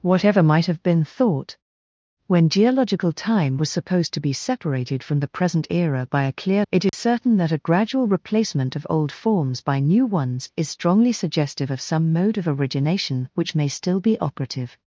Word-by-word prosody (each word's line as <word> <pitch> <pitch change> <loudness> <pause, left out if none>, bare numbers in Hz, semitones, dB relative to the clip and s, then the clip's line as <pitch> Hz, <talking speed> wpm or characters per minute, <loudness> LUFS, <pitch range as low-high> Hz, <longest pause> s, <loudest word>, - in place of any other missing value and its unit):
Whatever 190 +2 +4
might 160 0 +5
have 170 -2 -3
been 170 -3 +3
thought, 170 - -1 0.7
when 170 -3 +4
geological 205 - +2
time 160 -6 0
was 155 0 -1
supposed 175 -1 -1
to - - -4
be 145 -3 -2
separated 135 - -4
from 150 -1 -1
the 145 - -3
present 165 0 -1
era 145 -7 -1
by 140 -1 +1
a 135 -1 -2
clear 200 +4 0
it 185 +1 +2
is 195 - 0
certain 235 -1 +2
that 165 -3 0
a 155 -3 -2
gradual 220 +10 +1
replacement 190 - -1
of 150 - -7
old 155 -3 0
forms 160 - -1
by 140 -1 -1
new 180 - +4
ones 135 - -3
is 165 -3 -1
strongly 220 - +3
suggestive 150 -8 -3
of 130 -1 -4
some 160 +1 0
mode 195 +7 +1
of 195 -4 -4
origination 140 -1 -1
which 170 0 -3
may 150 -2 +1
still 180 +7 -2
be 225 +4 +1
operative. 130 -3 -6
165 Hz, 185 wpm, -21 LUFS, 140-200 Hz, 0.7 s, might